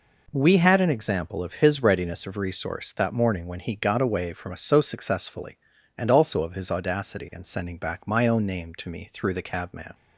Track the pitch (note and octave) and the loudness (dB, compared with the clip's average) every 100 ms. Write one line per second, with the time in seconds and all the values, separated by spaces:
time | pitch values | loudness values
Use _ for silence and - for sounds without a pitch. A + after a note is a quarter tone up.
0 | _ _ - C#3 D3 F#3+ F3+ F#3+ F3+ A#2 | _ _ -8 2 4 6 6 4 2 0
1 | A2 F#2+ E2 F2 F2 - D3+ C#3+ A#2 F2+ | -2 -4 -4 -6 -8 2 4 6 4 4
2 | F2 E2+ G2 G2+ F#2+ - F2+ E2+ - - | 0 -4 -4 -4 -2 -2 -4 -4 -6 -2
3 | F#2+ A#2+ A#2 F#2+ E2+ F2+ - G#2 G#2 A2+ | -2 2 0 0 -6 -8 -8 -2 0 0
4 | C3 G2 F2 E2 F#2+ F2+ - A2+ - - | 0 0 -4 -8 -10 -2 4 6 4 2
5 | - F#2 - - - - _ _ _ - | -2 -2 -2 -6 -12 -16 _ _ _ -6
6 | A#2 C3 D#3 - E2 F2+ F#2 F#2 F#2 F#2 | 4 6 6 2 -2 -2 -2 -2 -2 -2
7 | G2 - - F2 F2+ G2 F2 E2+ D#2+ E2+ | -4 -6 -10 -8 -2 -2 -4 -6 -8 -6
8 | - A2 A#2+ A2+ G2+ F#2 E2 E2 F#2 E2+ | -2 2 4 2 0 -4 -8 -10 -10 -10
9 | F2+ - G2+ F2+ - F2+ F2 E2 E2 - | -12 -4 -2 -2 -4 -6 -6 -12 -16 -18
10 | _ | _